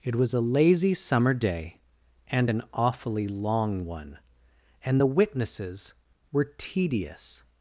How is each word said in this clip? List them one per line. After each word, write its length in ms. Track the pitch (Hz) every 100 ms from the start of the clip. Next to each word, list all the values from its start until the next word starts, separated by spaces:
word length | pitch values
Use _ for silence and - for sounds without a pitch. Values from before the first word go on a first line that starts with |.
It 120 | 127
was 180 | 117 127
a 80 | 123
lazy 520 | 117 135 165 180 190
summer 380 | 185 - 123 123
day, 440 | 127 110 82 80 - _ _ _ _ _
and 180 | 131 120
an 160 | 110 -
awfully 540 | - 120 127 120 107 101
long 580 | 101 104 113 107 95
one, 340 | 85 82 73 - _ _ _ _ _ _
and 180 | 131 135
the 60 | 135
witnesses 880 | 143 208 131 113 - 92 95 - _ _ _ _
were 220 | 143 143 -
tedious. 880 | - 185 180 117 78 78 - - _ _